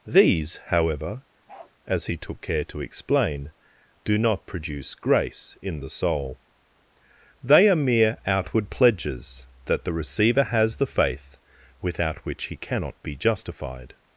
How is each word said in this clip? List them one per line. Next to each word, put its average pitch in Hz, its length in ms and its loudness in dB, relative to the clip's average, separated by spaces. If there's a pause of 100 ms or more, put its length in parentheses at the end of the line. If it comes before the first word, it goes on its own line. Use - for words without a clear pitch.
These, 107 520 4 (100)
however, 82 580 0 (600)
as 90 200 -2
he - 100 -2
took - 240 -10
care 76 240 -2
to - 160 -10
explain, 76 720 -2 (500)
do 107 140 2
not 110 300 0
produce 76 480 -8
grace 113 680 -2
in 85 180 -6
the 67 100 -8
soul. 71 520 -4 (1000)
They 156 280 6
are 151 200 2
mere 113 360 4
outward 98 440 0
pledges 82 800 0 (180)
that 82 200 0
the 87 80 -2
receiver 110 500 2
has 113 340 0
the 135 100 0
faith - 500 -2 (440)
without 85 440 -2
which - 200 -6
he - 120 -10
cannot 87 460 -6
be 71 120 -6
justified. 67 800 -4 (220)